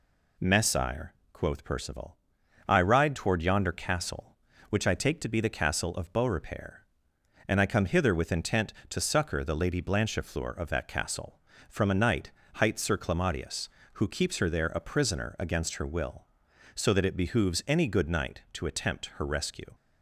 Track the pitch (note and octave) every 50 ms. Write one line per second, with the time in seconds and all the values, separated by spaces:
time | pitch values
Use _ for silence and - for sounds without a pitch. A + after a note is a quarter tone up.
0 | _ _ _ _ _ _ _ _ - F#2 F#2+ G#2+ A2 - - C2+ B1+ B1 B1 D2+
1 | D#2+ - _ _ _ _ _ - - D#2 C#2+ - - - D2 - - - - -
2 | - - - _ _ _ _ _ _ _ _ _ - - G2+ G2 F2 F#2+ A#2 C3+
3 | D3 D#3 C3+ - - G2+ F#2 E2+ D#2+ F2+ F#2+ G#2 F#2+ F2 F2 - - - F#2 F2
4 | - - - - - - _ _ _ _ _ - - - - G2+ - G#2 F2+ -
5 | - C#3 D#3+ - - A#2 A2+ A2+ G#2 A2 - - - D2+ D2+ - - E2+ E2+ -
6 | E2+ - _ A2+ B2 B2+ G2 D2+ - - - - - - - - _ _ _ _
7 | _ _ _ _ _ _ _ _ - - G2 G2+ G2 G2 - G#2+ G2 F#2 D#3+ F3+
8 | D3+ A#2 F2+ D#2+ E2 - F#2+ E2 - - - A2+ G#2+ - - - - - - -
9 | - - - D3+ D3 - - C#2+ C#2 D#2+ D2+ D2+ F2 F2+ E2+ F2 E2+ - F#2+ G#2
10 | A2 G#2+ - F#2 - - - D2+ B1 B1 - - E2+ - - B1 - - - C2
11 | G1+ - - - - - _ _ _ _ - - - - - - A2 G2 F#2+ F#2+
12 | A2+ A#2+ F#2 C2 - - _ _ - _ - - A2 A2 - - - - G#2+ F2+
13 | - - E2+ E2+ F#2 F#2 D#2 B1+ - - - - - - _ _ - _ _ -
14 | A2 F#2 - - F3+ F3 - - G2+ E2+ D#2 E2 D#2+ E2 - - - - - D3
15 | D3 G#2+ F2+ C2+ A#1 - - - - E2 F2 E2 E2 - - - D2 C#2 D#2 E2+
16 | D2+ A#1+ - - _ _ _ _ _ _ _ _ - - - - - A#2+ G2+ F#2+
17 | F2+ F#2+ - F2+ F2+ D#2+ - A#2+ G2+ F#2 E2+ - - - D3 F3 E3+ A2+ F2+ G2+
18 | E2 C#2+ E2+ D#2+ C2 - - - - _ - - E2+ D2+ - - - G2+ D2+ -
19 | - - - - D#2 C#2 D2 C#2+ - - - - - - - _ _ _ _ _